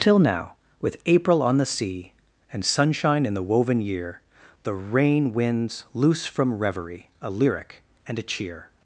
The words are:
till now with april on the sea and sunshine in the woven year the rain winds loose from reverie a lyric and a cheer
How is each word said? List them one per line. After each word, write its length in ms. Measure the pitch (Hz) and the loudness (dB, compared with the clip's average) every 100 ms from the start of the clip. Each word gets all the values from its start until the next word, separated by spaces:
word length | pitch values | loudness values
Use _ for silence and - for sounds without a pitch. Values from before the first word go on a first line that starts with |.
till 160 | 214 208 | 6 6
now 360 | 143 87 - - _ _ | 6 2 -6 -18 _ _
with 160 | - - | -6 -4
april 380 | - 170 170 170 | 2 2 4 2
on 160 | 123 135 | 4 2
the 60 | |
sea 480 | 131 - 101 92 87 _ _ _ _ | 0 -4 -6 -8 -12 _ _ _ _
and 140 | 107 | -6
sunshine 580 | - - 147 147 156 147 | -4 0 0 2 0 2
in 120 | 123 | 0
the 80 | 101 | -2
woven 360 | 92 113 123 120 | 2 2 2 0
year 420 | 101 92 87 - _ _ - _ | 0 -4 -6 -12 _ _ -20 _
the 100 | 113 | -8
rain 580 | 95 101 123 143 147 139 | -6 -2 2 2 2 0
winds 540 | 110 120 117 117 - - | 0 0 0 -4 -8 -10
loose 320 | 113 147 160 | 0 2 2
from 320 | - - 127 107 | -4 -2 -2 0
reverie 540 | 104 92 85 87 - _ | -2 -4 -10 -14 -18 _
a 80 | 117 | -8
lyric 540 | 98 135 85 - - _ _ - | 0 0 -2 -8 -20 _ _ -10
and 100 | 113 | -10
a 60 | |
cheer 480 | 104 - 98 82 - _ | -8 -8 -8 -10 -18 _